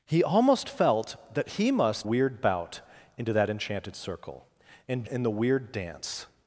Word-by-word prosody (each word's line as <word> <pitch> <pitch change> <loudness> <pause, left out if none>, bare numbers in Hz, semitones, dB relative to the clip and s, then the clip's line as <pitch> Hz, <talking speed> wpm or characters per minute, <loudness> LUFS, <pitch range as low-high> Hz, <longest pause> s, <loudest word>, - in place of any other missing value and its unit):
He 165 +3 +4
almost 230 - +5
felt 110 0 +2 0.2
that 145 - -2
he 220 +6 +1
must 110 - +1
weird 125 +3 0
out 85 -2 0 0.4
into 115 -1 -2
that 105 -1 +3
enchanted 105 -2 -5
circle - - -11 0.4
and 125 -2 -3
in 125 +3 -5
the 115 - +2
weird 125 +3 0
dance. 85 - -7
115 Hz, 160 wpm, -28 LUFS, 105-135 Hz, 0.4 s, almost